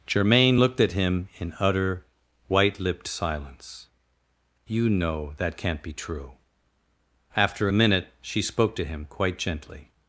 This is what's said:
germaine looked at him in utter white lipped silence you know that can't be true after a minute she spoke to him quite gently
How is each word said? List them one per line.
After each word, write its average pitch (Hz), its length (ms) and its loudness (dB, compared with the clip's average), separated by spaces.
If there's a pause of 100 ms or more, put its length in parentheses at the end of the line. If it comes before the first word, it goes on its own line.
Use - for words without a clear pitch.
germaine 123 540 4
looked 127 220 2
at 98 120 2
him 92 360 0 (100)
in 87 200 -6
utter 95 460 0 (420)
white 98 320 2
lipped 90 280 -4
silence 73 800 -8 (760)
you 113 240 0
know 80 480 0
that 85 200 -4
can't 85 260 -4
be 80 100 -10
true 69 400 -10 (1000)
after 101 340 0
a 98 60 2
minute 101 480 2
she - 200 -6
spoke 110 340 0
to 87 100 -4
him 76 220 -8
quite 92 320 -4
gently 80 520 -8 (180)